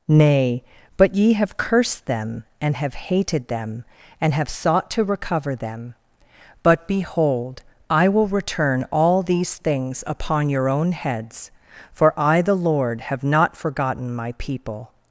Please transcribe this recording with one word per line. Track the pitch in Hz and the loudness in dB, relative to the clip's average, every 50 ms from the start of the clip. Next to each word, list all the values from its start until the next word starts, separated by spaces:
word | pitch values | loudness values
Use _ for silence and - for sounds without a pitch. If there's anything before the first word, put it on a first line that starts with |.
| _ | _
Nay; | - 151 151 151 147 147 139 131 123 120 123 _ _ - - - _ _ | 6 6 6 8 6 4 2 2 0 -2 -4 _ _ -20 -20 -20 _ _
but | - 190 190 190 | 4 4 4 6
ye | 196 208 226 226 | 2 4 4 4
have | 208 214 196 - | 2 0 -4 -4
cursed | - - - 233 233 240 - - - _ | -8 -4 0 2 2 2 0 -4 -6 _
them, | - 123 110 107 113 113 113 - _ _ _ | -4 -4 -4 -4 -6 -8 -10 -12 _ _ _
and | 151 151 147 | -2 -2 -2
have | - 151 139 - | -2 -4 -6 -6
hated | - - - 180 190 190 - - 147 123 | -8 -6 -2 -2 -2 0 0 -2 -4 -4
them, | - 120 113 110 110 110 120 120 _ _ - - - - _ | -4 -6 -6 -6 -8 -10 -10 -12 _ _ -20 -20 -20 -8 _
and | - 156 131 | 0 0 0
have | 156 147 - | 0 -2 -4
sought | - - - 170 160 185 - - | -6 -2 0 2 2 2 0 -2
to | - 233 214 | -2 -2 0
recover | 190 202 - - - 180 160 139 143 135 | 0 -2 -6 -4 -4 -4 -2 -2 -4 -6
them. | 117 113 113 113 113 117 120 117 _ _ _ _ _ _ _ _ - - - - _ - | -6 -6 -10 -8 -10 -12 -14 -16 _ _ _ _ _ _ _ _ -20 -20 -20 -20 _ 4
But | 170 165 165 - | 4 4 4 0
behold, | - 196 196 175 - - 175 160 147 131 120 120 127 131 - - - _ _ _ _ | -4 -4 -4 -4 -4 -2 0 2 2 2 0 -4 -8 -12 -16 -20 -20 _ _ _ _
I | 160 156 175 | 2 2 4
will | 196 196 214 220 | 4 4 2 0
return | 196 196 196 190 - - - 156 139 131 127 131 - | 0 -2 -4 -4 -4 -4 -2 0 0 0 0 -2 -2
all | - 156 160 170 180 190 185 | 0 2 2 4 2 2 0
these | 180 180 175 180 - - | 0 0 0 0 -4 -6
things | - - 160 147 131 131 131 131 - - | -4 -2 -2 -2 -2 -4 -6 -8 -8 -8
upon | - 147 _ - - 160 151 147 143 | -8 -8 _ -4 -2 -2 0 0 0
your | 139 135 131 131 | 0 0 0 0
own | 135 147 160 175 | 0 0 0 -2
heads; | 175 - - 147 123 110 110 113 - - - - - _ _ _ - - - - | -2 -2 -4 -4 -4 -4 -6 -10 -12 -14 -14 -16 -18 _ _ _ -20 -20 -20 -20
for | - - 160 156 - | 0 4 4 4 4
I | - 147 147 160 175 | 4 2 2 4 2
the | 175 196 202 | 2 2 0
Lord | 185 170 165 156 143 131 120 117 113 | 2 2 2 2 2 0 -2 -2 -6
have | - - 139 127 135 | -4 -6 -6 -4 0
not | 143 147 156 165 - - | 2 4 4 2 2 0
forgotten | - - 160 131 - 139 131 123 - 127 123 120 | -6 -6 -6 -2 -2 -2 -2 -2 -4 -6 -8 -6
my | 120 117 120 120 | -6 -6 -8 -8
people. | - - - 135 123 _ - 107 107 117 - _ _ _ _ | -8 -8 -8 -8 -6 _ -8 -10 -10 -12 -16 _ _ _ _